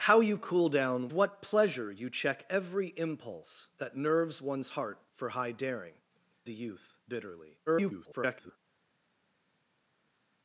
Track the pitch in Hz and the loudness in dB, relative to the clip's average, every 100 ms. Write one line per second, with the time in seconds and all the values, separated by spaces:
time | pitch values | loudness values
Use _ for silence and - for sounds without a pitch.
0 | - 220 220 202 - 175 170 143 131 127 | 8 8 8 2 2 4 4 4 2 0
1 | 123 160 196 - - 208 214 127 107 98 | -2 2 0 0 0 4 4 2 -6 -6
2 | 120 - 143 135 - 190 180 190 185 160 | -6 -2 -2 -2 -4 -4 -2 -4 -4 -4
3 | 165 147 120 85 - - - _ 127 127 | -4 -4 -8 -12 -12 -16 -16 _ -8 -2
4 | 151 160 165 143 135 135 127 - 113 101 | 2 2 2 -4 -4 -4 -4 -6 -6 -8
5 | _ - 123 123 120 113 131 120 87 78 | _ -8 -6 -4 -4 -4 -4 -4 -10 -18
6 | _ _ _ _ 123 110 117 95 - _ | _ _ _ _ -14 -10 -10 -10 -18 _
7 | - 117 101 85 78 - 156 165 196 151 | -8 -8 -8 -14 -18 -8 0 2 2 -2
8 | 107 135 127 - 87 _ _ _ _ _ | -10 -2 -2 -2 -18 _ _ _ _ _
9 | _ _ _ _ _ _ _ _ _ _ | _ _ _ _ _ _ _ _ _ _
10 | _ _ _ _ | _ _ _ _